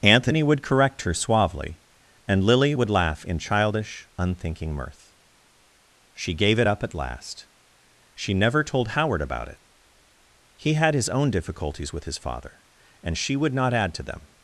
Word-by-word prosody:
Anthony 120 +8 +7
would 150 -1 +3
correct 135 0 +2
her 90 - -1
suavely, 105 +2 0 0.5
and 95 -1 +3
Lily 130 +7 +5
would 120 -7 0
laugh 85 -6 +1
in 85 -3 -5
childish, 105 +5 -1
unthinking 85 -3 -5
mirth. 70 -3 -12 1.0
She 90 - -5
gave 105 +7 +4
it 120 - +4
up 105 0 0
at - - -5
last. - - -9 0.7
She 100 - -4
never 115 +10 +3
told 130 -6 -2
Howard - - 0
about - - -6
it. - - -18 1.0
He 155 - 0
had 155 0 +3
his 130 -6 +1
own 135 +1 +1
difficulties 95 -6 -6
with - - -8
his - - -6
father, - - -11 0.4
and 80 -1 -5
she 135 +11 -1
would 155 -1 0
not 130 -1 +1
add 100 -8 +1
to - - -7
them. - - -12
110 Hz, 165 wpm, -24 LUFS, 90-135 Hz, 1.0 s, Anthony